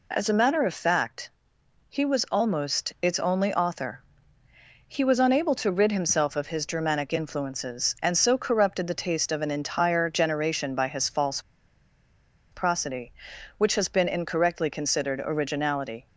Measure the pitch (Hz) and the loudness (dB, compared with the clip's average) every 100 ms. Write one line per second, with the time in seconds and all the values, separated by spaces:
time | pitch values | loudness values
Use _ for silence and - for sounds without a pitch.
0 | _ - 202 208 247 320 226 - 170 175 | _ -2 2 4 4 4 0 0 2 2
1 | 117 - - _ _ _ _ _ _ - | 0 -6 -18 _ _ _ _ _ _ -2
2 | 285 269 - - 233 160 143 - - - | 0 0 0 0 0 0 -2 -4 -6 -2
3 | 180 175 180 185 196 - 175 - 131 123 | -2 0 0 0 0 0 -2 -2 -8 -8
4 | _ _ _ _ _ - - - _ - | _ _ _ _ _ -20 -20 -20 _ 0
5 | 269 247 254 262 330 269 208 180 214 202 | 2 4 6 4 2 0 0 4 2 2
6 | 170 160 147 147 147 160 151 160 160 147 | 0 2 2 0 -4 -6 -4 -2 0 0
7 | 143 160 156 147 139 131 127 120 - - | 0 -4 -2 -4 -4 -6 -8 -4 -4 -2
8 | 175 175 240 254 - 220 196 190 175 175 | -2 2 2 0 0 2 2 2 -4 -4
9 | 185 160 - 151 151 147 143 - 175 170 | -2 -2 -2 -2 -2 -2 -4 0 2 2
10 | 165 156 160 151 156 156 139 131 131 139 | 0 0 0 2 -2 -2 -4 -2 -2 -2
11 | - - 143 139 - _ _ _ _ _ | -2 0 -2 -2 -12 _ _ _ _ _
12 | _ _ _ _ _ - 180 170 143 127 | _ _ _ _ _ -2 0 0 -4 -8
13 | 120 - - - - _ 208 - 190 190 | -10 -18 -20 -18 -20 _ 0 2 0 2
14 | 180 175 170 160 175 - 156 - 147 160 | 2 0 -2 2 2 2 -4 -2 -2 -2
15 | 139 135 - 151 143 143 147 143 131 113 | -2 -4 -2 -2 -2 -2 0 -2 -4 -8
16 | - | -12